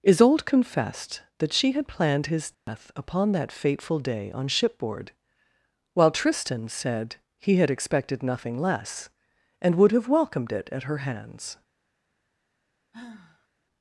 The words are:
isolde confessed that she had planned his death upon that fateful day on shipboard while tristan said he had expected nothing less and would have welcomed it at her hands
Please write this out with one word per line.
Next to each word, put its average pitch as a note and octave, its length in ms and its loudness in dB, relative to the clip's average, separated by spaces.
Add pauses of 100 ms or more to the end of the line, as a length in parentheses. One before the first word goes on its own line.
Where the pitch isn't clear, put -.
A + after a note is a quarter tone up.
isolde A#3 400 8
confessed - 760 0 (160)
that D#3 160 -2
she C4 200 2
had C#4 160 -2
planned D3 400 0
his D#3 240 -4
death - 440 -14
upon G3+ 380 -2
that C#3+ 180 -2
fateful D3+ 480 -2
day A2 320 -6
on C3 160 -6
shipboard - 640 -4 (840)
while D#3+ 180 6
tristan B2 580 -2
said A#2 480 -6 (200)
he G3 200 2
had D#3+ 120 4
expected C3+ 540 -2
nothing B2 340 -4
less C#3+ 520 -4 (520)
and F3 140 2
would G3+ 160 8
have A#3 160 0
welcomed C4 440 0
it G2+ 200 -6
at C3 120 -8
her D3 140 -6
hands A#2 600 -10 (2250)